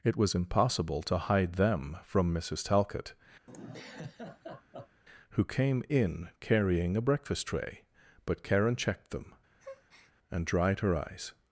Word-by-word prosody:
It 115 Hz, -, +2 dB
was 105 Hz, -5 st, +3 dB
impossible 90 Hz, 0 st, +1 dB
to -, -, 0 dB
hide 95 Hz, -3 st, +1 dB
them 95 Hz, -6 st, +1 dB
from 90 Hz, -4 st, +1 dB
Missus 85 Hz, 0 st, -4 dB
Talcott, 100 Hz, 0 st, 0 dB, 2.2 s
who -, -, +2 dB
came 130 Hz, -2 st, 0 dB
in 85 Hz, -, 0 dB
carrying 90 Hz, -4 st, +2 dB
a 110 Hz, -, +1 dB
breakfast 140 Hz, +3 st, 0 dB
tray; -, -, -5 dB, 0.4 s
but -, -, -3 dB
Karen 110 Hz, +5 st, +2 dB
checked -, -, -3 dB
them, -, -, -11 dB, 0.9 s
and 85 Hz, -3 st, -4 dB
dried 90 Hz, +3 st, +1 dB
her 95 Hz, -6 st, +2 dB
eyes. 70 Hz, -, -8 dB
95 Hz, 125 wpm, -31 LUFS, 85-115 Hz, 2.2 s, was